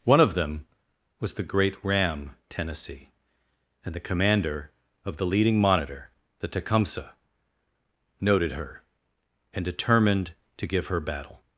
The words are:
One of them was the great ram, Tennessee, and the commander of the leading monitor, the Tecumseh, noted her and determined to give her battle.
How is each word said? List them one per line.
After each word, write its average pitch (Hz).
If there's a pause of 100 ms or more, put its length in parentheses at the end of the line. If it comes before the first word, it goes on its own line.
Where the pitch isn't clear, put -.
One 135
of 123
them 78 (540)
was -
the 101
great 98
ram, 85 (140)
Tennessee, - (760)
and 87
the 85
commander 87 (340)
of 82
the 95
leading 107
monitor, 80 (300)
the 104
Tecumseh, 98 (1080)
noted 92
her 71 (720)
and 92
determined 98 (240)
to -
give 90
her 87
battle. 73 (160)